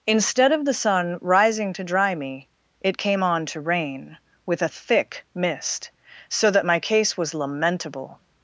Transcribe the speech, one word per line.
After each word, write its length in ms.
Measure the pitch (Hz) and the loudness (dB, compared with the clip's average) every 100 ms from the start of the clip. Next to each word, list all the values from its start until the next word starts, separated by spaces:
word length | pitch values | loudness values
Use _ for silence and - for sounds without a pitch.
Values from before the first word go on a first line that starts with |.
| - | 2
Instead 440 | 220 208 - 262 | 2 2 4 4
of 140 | 311 | 4
the 80 | 277 | 0
sun 420 | 240 220 190 175 175 | 0 2 2 0 -4
rising 520 | 180 185 220 220 202 | 2 4 4 2 -4
to 100 | 180 | -6
dry 320 | 180 185 196 | -2 0 0
me, 340 | 170 135 135 _ _ _ _ | -2 -6 -10 _ _ _ _
it 160 | 190 - | -4 -2
came 240 | 202 196 | -2 2
on 240 | 185 165 | 2 0
to 160 | 156 160 | -2 -6
rain, 560 | 151 175 151 135 147 156 _ _ - | -2 -2 -2 -8 -14 -20 _ _ -4
with 160 | 170 | -2
a 120 | 170 | -2
thick 480 | - - 220 - - _ | -4 0 0 0 -10 _
mist; 560 | 180 175 143 - - - _ _ - - | -4 -4 -4 -6 -8 -12 _ _ -20 -8
so 220 | - 214 | 0 4
that 160 | 190 | 4
my 160 | 180 170 | 2 0
case 380 | - 220 214 - | 2 2 2 -2
was 160 | 160 | -4
lamentable. 840 | 160 139 143 165 180 156 135 139 143 _ _ | -2 -4 0 0 0 -6 -10 -12 -16 _ _